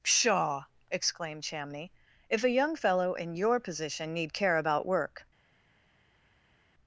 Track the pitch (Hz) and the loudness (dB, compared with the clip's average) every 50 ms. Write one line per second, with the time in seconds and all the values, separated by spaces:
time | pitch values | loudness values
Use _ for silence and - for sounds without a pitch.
0 | - - - - - 233 196 180 165 151 143 139 143 _ _ _ _ _ - 180 | 2 2 2 4 4 4 4 2 2 0 -2 -4 -6 _ _ _ _ _ -4 -2
1 | - - - - 175 156 151 156 147 - 165 151 143 143 143 147 160 185 - _ | -2 -2 -2 -4 -8 -8 -8 -8 -8 -8 -8 -8 -8 -8 -10 -12 -12 -14 -18 _
2 | _ _ _ _ _ _ 220 220 233 254 240 254 277 311 330 - - 202 185 180 | _ _ _ _ _ _ 0 2 2 2 4 4 2 2 0 0 2 2 4 4
3 | 180 180 - - 175 170 165 170 196 226 240 240 - 196 165 147 156 147 - - | 2 0 -2 -4 -6 -6 -4 0 2 2 2 2 -2 -6 -6 -6 -6 -6 -6 -6
4 | 160 156 160 170 165 151 - - 202 185 170 160 151 156 147 147 - 180 185 170 | -6 -4 -4 -4 -4 -4 -2 0 2 2 2 2 2 2 0 0 2 2 0 0
5 | 143 - _ - - _ _ _ _ _ _ _ _ _ _ _ _ _ _ _ | 0 -2 _ -18 -20 _ _ _ _ _ _ _ _ _ _ _ _ _ _ _
6 | _ _ _ _ _ _ _ _ _ _ _ _ _ _ _ _ _ | _ _ _ _ _ _ _ _ _ _ _ _ _ _ _ _ _